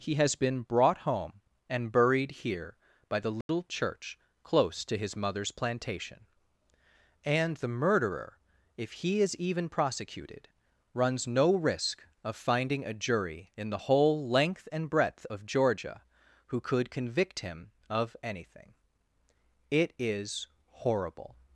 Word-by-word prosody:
He 155 - -2
has 145 -2 +5
been 130 -1 0
brought 120 +2 +5
home 100 - -3 0.3
and 120 -3 -2
buried 130 +4 +5
here 145 - -6 0.3
by - - 0
the 110 - -2
little 155 +11 -2
church - - -4 0.2
close - - +2
to 110 - -2
his 105 -2 -5
mother's 100 -2 -2
plantation; 120 +2 -5 1.0
and 160 +2 +2
the 130 - -4
murderer, 120 0 +1 0.4
if 115 -2 -8
he 190 +5 0
is 195 -3 +3
even 175 -1 -2
prosecuted, 145 -6 -4 0.5
runs 125 0 +1
no 135 +10 +5
risk 175 -5 0 0.2
of 110 0 -5
finding 130 +4 +1
a 110 - -6
jury 95 -6 -2
in 105 +1 -7
the 100 -2 -5
whole 145 +1 +5
length 140 +10 +3
and 155 0 -4
breadth 155 +1 +1
of 105 -1 -10
Georgia 135 +4 +1 0.5
who 125 - -2
could 125 0 0
convict 145 +9 -1
him 90 +1 -11 0.2
of 115 +1 -1
anything. 105 -8 -10 1.0
It 155 +3 +3
is 105 -4 -3 0.2
horrible. - - -3
125 Hz, 135 wpm, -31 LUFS, 110-150 Hz, 1.0 s, has